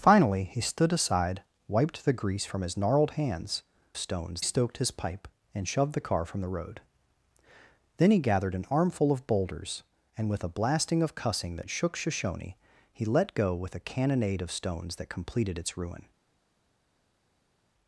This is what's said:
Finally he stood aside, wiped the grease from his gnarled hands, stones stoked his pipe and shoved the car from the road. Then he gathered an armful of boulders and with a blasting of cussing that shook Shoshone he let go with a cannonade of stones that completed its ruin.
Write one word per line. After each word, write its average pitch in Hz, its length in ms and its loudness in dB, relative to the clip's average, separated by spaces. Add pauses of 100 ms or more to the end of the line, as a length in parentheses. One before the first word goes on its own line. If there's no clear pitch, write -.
Finally 117 500 8
he 120 100 -4
stood - 300 2
aside, 92 520 0 (240)
wiped 120 380 0
the 143 80 4
grease 101 300 -2
from 95 200 -4
his 87 120 -4
gnarled 135 360 4
hands, 101 500 -4 (360)
stones 87 460 -6
stoked - 380 -2
his 127 120 -2
pipe - 380 -8 (240)
and 98 160 -4
shoved 143 240 0
the 151 80 -2
car 85 240 -2
from 98 160 -6
the 90 80 -4
road. 87 320 -8 (1200)
Then 180 120 8
he 214 80 6
gathered 98 360 2
an 92 160 -2
armful 151 420 2
of 131 140 -4
boulders 95 560 -2 (340)
and 107 140 0
with 104 120 -2
a 85 120 -6
blasting 156 480 0
of 156 120 -2
cussing 87 420 -4
that 82 120 -10
shook - 260 -2
Shoshone 87 600 -4 (340)
he - 140 -4
let 143 300 2
go 95 200 2
with 90 200 -6
a 90 60 -10
cannonade 123 600 0
of 87 100 -6
stones 87 460 -6
that - 140 -12
completed 92 480 -4
its - 180 -8
ruin. 85 300 -8 (1800)